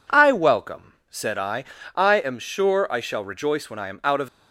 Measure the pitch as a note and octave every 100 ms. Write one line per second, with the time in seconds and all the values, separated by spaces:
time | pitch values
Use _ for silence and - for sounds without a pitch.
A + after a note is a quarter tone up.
0 | - C#4 D4 A#3+ D#3 A2 - D#2+ - _
1 | _ - A#2+ G2+ G2 A2+ - - - -
2 | G3 G#3 C3+ A#2+ - - G3 F#3+ G3+ A#2+
3 | - A#2+ G2 G2 D3 D3 - G#2+ G2 G2
4 | C#3+ C#3+ C3 _ _